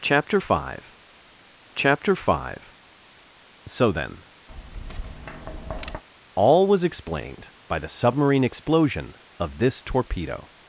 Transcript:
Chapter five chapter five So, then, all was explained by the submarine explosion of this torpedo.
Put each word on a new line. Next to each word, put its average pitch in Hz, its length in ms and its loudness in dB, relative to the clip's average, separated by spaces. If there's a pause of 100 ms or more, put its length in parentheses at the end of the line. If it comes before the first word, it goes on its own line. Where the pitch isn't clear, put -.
Chapter 151 380 2
five 73 580 -2 (800)
chapter 147 400 2
five - 600 -4 (880)
So, 120 240 2
then, 69 360 -4 (2000)
all 147 320 6
was 196 160 4
explained 78 680 -6 (180)
by 82 100 -2
the 73 80 -6
submarine 139 560 2
explosion 135 720 0 (240)
of 76 200 -4
this 123 220 2
torpedo. 82 680 -4 (200)